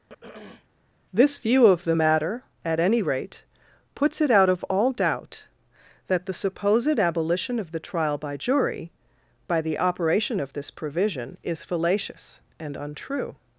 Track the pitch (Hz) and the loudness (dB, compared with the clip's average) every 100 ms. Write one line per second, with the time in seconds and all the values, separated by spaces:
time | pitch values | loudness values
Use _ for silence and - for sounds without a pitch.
0 | _ - 220 214 208 - _ _ _ _ | _ -20 -18 -18 -18 -20 _ _ _ _
1 | _ 185 277 - 220 262 226 175 165 165 | _ 4 4 4 0 6 6 6 2 2
2 | 160 156 160 240 _ _ 170 165 175 233 | 4 2 0 -6 _ _ -4 0 2 2
3 | 165 131 - - _ _ _ _ _ - | 0 -2 -6 -14 _ _ _ _ _ -2
4 | 302 - 294 214 185 185 - 190 247 247 | -2 2 4 6 6 2 0 0 0 0
5 | 175 127 - - - _ _ _ - _ | -2 -2 -6 -18 -20 _ _ _ -20 _
6 | - 180 185 180 190 - 202 226 254 262 | -2 -2 -2 -4 -4 -2 2 2 2 2
7 | 175 165 160 175 - 240 165 160 - 165 | 2 0 0 -2 -2 -4 -4 -8 -4 -2
8 | 156 147 147 143 - 277 156 - 165 _ | -2 -2 -6 -6 0 0 0 -4 -10 _
9 | _ _ _ _ - 165 156 156 180 180 | _ _ _ _ -2 -2 0 0 0 0
10 | 160 185 - 214 139 147 - - 151 151 | 0 0 0 -4 -4 -6 -10 -8 -6 -2
11 | 208 151 120 165 - 165 - 170 165 202 | -2 -2 -8 -8 -6 -6 -4 -2 0 0
12 | - - - - _ _ 156 143 147 147 | -4 -10 -14 -16 _ _ -10 -8 -8 -10
13 | - 277 - 139 _ | -8 -6 -6 -10 _